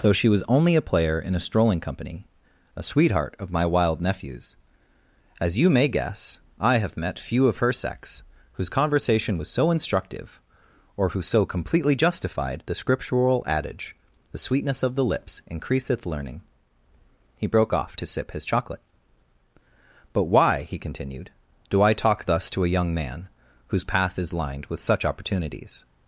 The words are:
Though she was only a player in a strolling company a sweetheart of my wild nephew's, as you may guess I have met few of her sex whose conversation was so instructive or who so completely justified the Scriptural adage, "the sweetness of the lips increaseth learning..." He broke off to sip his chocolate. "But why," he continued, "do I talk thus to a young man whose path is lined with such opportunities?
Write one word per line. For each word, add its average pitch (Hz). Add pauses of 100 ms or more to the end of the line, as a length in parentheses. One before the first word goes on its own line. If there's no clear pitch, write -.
Though 104
she 113
was 104
only 165
a 156
player 80
in 92
a 87
strolling 110
company - (520)
a -
sweetheart 104
of 90
my 85
wild 85
nephew's, 73 (840)
as 87
you 175
may 143
guess - (200)
I 120
have 104
met 87
few 127
of 110
her 120
sex - (300)
whose 92
conversation 135
was 80
so 165
instructive - (560)
or 95
who 90
so 107
completely 139
justified 80
the -
Scriptural 127
adage, - (340)
"the -
sweetness 135
of 127
the 135
lips -
increaseth 87
learning..." 73 (920)
He 104
broke 110
off 76
to 85
sip -
his -
chocolate. - (1300)
"But 98
why," 98
he 87
continued, 67 (380)
"do 98
I 107
talk 107
thus 82
to 95
a 90
young 87
man 80 (360)
whose 95
path 95
is 90
lined 71
with 85
such -
opportunities? - (220)